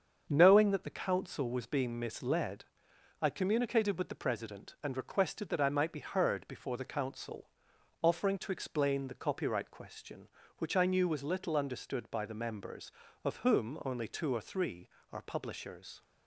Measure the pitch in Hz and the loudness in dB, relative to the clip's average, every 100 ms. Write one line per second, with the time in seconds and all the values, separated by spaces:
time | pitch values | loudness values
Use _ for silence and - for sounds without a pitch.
0 | _ _ _ 147 180 202 214 196 143 - | _ _ _ 8 10 10 8 2 -4 -8
1 | - 185 185 - 123 123 120 143 123 120 | -2 -2 -2 -4 -2 -2 0 0 0 -2
2 | 120 - 123 165 107 101 - _ _ _ | -4 -4 -2 0 0 -6 -14 _ _ _
3 | _ _ 151 - 190 226 240 233 202 175 | _ _ -2 0 0 2 2 2 2 -2
4 | 180 - 143 113 113 98 - - 143 131 | -4 -2 -2 -2 -4 -10 -14 -8 -4 -4
5 | - - 180 - 165 151 139 143 156 151 | -2 0 0 -2 -6 0 2 2 0 -4
6 | - 190 147 98 - 139 - 120 123 - | -4 2 2 0 -6 -10 -6 -6 -4 -4
7 | 131 - - - - _ _ _ _ _ | -4 -6 -10 -12 -14 _ _ _ _ _
8 | 165 165 196 196 - 190 - 151 143 139 | 2 4 0 0 -4 -6 -4 0 2 0
9 | 135 - 147 139 139 107 95 - 101 - | -4 -4 -4 -2 0 -2 -4 -14 -16 -16
10 | - - 90 - - _ 160 190 180 185 | -16 -16 -18 -20 -20 _ 0 2 4 4
11 | 180 151 143 180 180 151 139 123 - 131 | 2 0 -2 -4 0 0 0 -6 -4 -6
12 | 117 113 104 107 117 107 98 - - - | -2 -4 -4 -4 -4 -6 -8 -10 -12 -20
13 | - _ - - 247 180 110 156 131 123 | -20 _ -4 0 4 4 2 -6 -4 -4
14 | 113 - 151 120 - 190 165 87 90 _ | -4 -4 -2 -2 -2 -4 -4 -4 -16 _
15 | _ - - 147 123 - - 90 98 - | _ -12 -6 -6 -6 -8 -10 -12 -14 -18
16 | _ _ | _ _